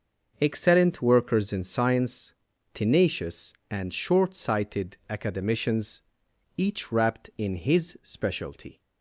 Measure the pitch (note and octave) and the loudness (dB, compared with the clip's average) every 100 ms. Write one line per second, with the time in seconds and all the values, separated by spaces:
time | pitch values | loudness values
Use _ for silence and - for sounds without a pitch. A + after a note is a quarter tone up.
0 | _ _ _ _ D3+ - - F3 F3+ F3 | _ _ _ _ -2 2 4 6 4 2
1 | A#2+ B2 - A2 G2+ G2 F#2 - B2 B2+ | 4 4 4 0 0 -4 -4 -2 0 2
2 | B2 - - _ _ _ _ - A2 D3+ | 0 -4 -8 _ _ _ _ -4 2 4
3 | F3+ - E2+ - - - _ G2+ F#2 - | 4 0 -8 -8 -12 -14 _ -6 -6 -6
4 | - F3+ F#3 - - G#2+ G#2 G#2 F#2 - | 0 2 2 -2 -2 0 0 -4 -6 -10
5 | - G#2+ A2 F#2 G2 A2+ - A2+ G#2+ - | -10 -6 -6 -4 -2 -2 0 -2 -2 -10
6 | _ _ _ _ _ - F#3+ - - A2+ | _ _ _ _ _ -2 -2 -2 -2 2
7 | A2+ - - - G#2 F2+ F#2 F3 D#3+ - | 0 -2 -18 -6 -4 -2 0 0 0 -10
8 | - - G2+ - C#2+ - - - _ _ | -12 -4 -4 -4 -10 -12 -18 -20 _ _